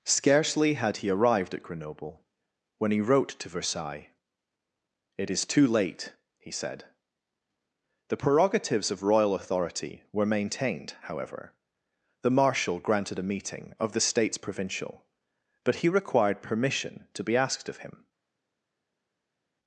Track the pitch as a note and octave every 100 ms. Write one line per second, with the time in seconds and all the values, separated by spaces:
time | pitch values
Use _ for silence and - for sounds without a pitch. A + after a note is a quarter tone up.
0 | - - C#3 D3 D#3+ D#3 D3+ C#3 A2+ -
1 | G2+ F#2+ A#2+ A2 F2+ F2+ - E2 D2+ D2+
2 | D2+ E2 _ _ _ _ _ _ G#2+ G#2
3 | G#2 C3+ - - - F2+ E2+ F2+ D#2 D2
4 | - _ _ _ _ _ _ _ _ _
5 | _ - G2 F#2 - - C3+ A2+ F2+ D#2+
6 | - _ _ _ - - C2+ C#2 - _
7 | _ _ _ _ _ _ _ _ _ _
8 | _ A2 C#3+ C#3+ F#3+ G#3+ - A2+ - G2
9 | G2 A2 G#2+ F#2 - F#2 E2+ - D2+ -
10 | _ G#2 G#2 G#2 G2+ - B2+ D#2+ - -
11 | - D#2 B1+ - - _ _ _ _ _
12 | _ _ B2 C3 C3+ B2 - F2 - G#2
13 | G2 F#2 F#2 G2 - - - - A2 G#2+
14 | - - A2 - - F#2+ F#2 - - -
15 | _ _ _ _ _ _ - A#2+ E3+ F#3+
16 | F#3+ B2+ G#2 G2 - A2 C3+ - - -
17 | - - G#2 A#2+ C3 - - - - -
18 | _ _ _ _ _ _ _ _ _ _
19 | _ _ _ _ _ _